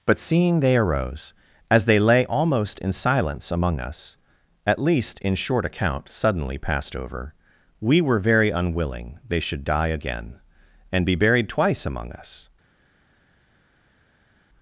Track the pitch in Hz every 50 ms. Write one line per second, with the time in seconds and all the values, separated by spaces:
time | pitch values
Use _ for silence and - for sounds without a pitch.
0 | _ - 107 - - - 160 170 175 175 170 165 139 131 127 120 110 87 73 69
1 | 65 65 69 76 - - _ _ _ _ _ _ _ _ 113 113 98 110 107 104
2 | 104 113 120 127 123 - 113 131 160 170 143 113 107 - - - - 95 92 -
3 | - 123 135 135 95 76 73 - - - 85 87 87 90 82 67 62 64 - -
4 | - - - _ _ _ _ _ _ _ _ _ _ - - - 131 165 175 135
5 | 110 - - - - 98 95 - - - 131 120 95 80 - - 101 82 67 71
6 | - - - - - 110 101 85 71 65 67 69 - - 78 69 - - - 64
7 | 65 58 65 64 65 73 _ _ _ _ _ _ _ _ _ _ 107 110 147 175
8 | 170 139 120 104 92 113 113 110 110 107 78 87 90 90 82 85 82 69 62 58
9 | 58 58 73 - - - 87 82 - - 85 71 69 80 76 76 80 80 80 76
10 | 73 69 60 58 57 55 62 - _ _ _ _ _ _ _ _ _ - - 92
11 | 87 95 92 82 104 110 120 123 113 - - - 165 202 - - - 78 67 58
12 | 58 60 - - - - - - - - _ _ _ _ _ _ _ _ _ _
13 | _ _ _ _ _ _ _ _ _ _ _ _ _ _ _ _ _ _ _ _
14 | _ _ _ _ _ _ _ _ _ _ _ _